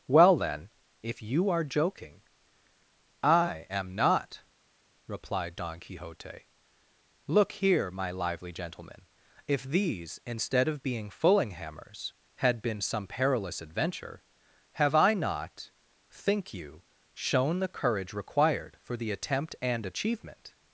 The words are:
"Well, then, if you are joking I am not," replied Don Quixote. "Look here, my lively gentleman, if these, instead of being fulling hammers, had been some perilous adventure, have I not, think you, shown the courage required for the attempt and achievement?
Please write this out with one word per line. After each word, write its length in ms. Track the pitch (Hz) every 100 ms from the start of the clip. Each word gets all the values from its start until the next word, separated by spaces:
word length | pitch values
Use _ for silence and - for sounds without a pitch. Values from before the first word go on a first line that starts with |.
| -
"Well, 280 | 143 180
then, 340 | 156 82 76 95 _ _ _
if 180 | 113 -
you 280 | 107 139 196
are 140 | 170
joking 580 | 151 147 170 - 78 90 _ _ _ _ _ _ _ _ _ _
I 460 | 139 170 123 80 80
am 240 | 98 95
not," 480 | 95 139 180 - - _ _ _ _ _ _ -
replied 480 | 101 - 98 87
Don 240 | 85 85 85
Quixote. 720 | - 85 85 80 - - _ _ _ _ _ _ _ _ -
"Look 260 | 180 202
here, 360 | - 196 170 92
my 220 | 92 92
lively 420 | 92 87 85 90
gentleman, 540 | 85 85 - 85 - _ _ _ - -
if 160 | 143
these, 560 | 131 165 202 95 85 - -
instead 420 | 117 - 127 139
of 140 | 151
being 260 | 135 120 104
fulling 420 | - 170 202 120
hammers, 640 | 87 80 78 - 101 - _ _
had 260 | - 127 120
been 200 | 117 107
some 260 | - 113 98
perilous 520 | - 135 127 95 -
adventure, 640 | 80 85 170 - - - _ _ _ _ _
have 200 | - 147
I 220 | 156 190
not, 560 | 214 113 78 80 - - _ _ _ _
think 420 | - - 208 -
you, 300 | 92 73 78 _ _ _
shown 440 | - - 135 139 180
the 100 | 185
courage 440 | - 131 104 95
required 640 | 104 - - 156 101 78 -
for 140 | - 120
the 140 | 113
attempt 440 | 101 - 135 156 -
and 200 | 127 117
achievement? 680 | 101 - 220 233 78 - - _ _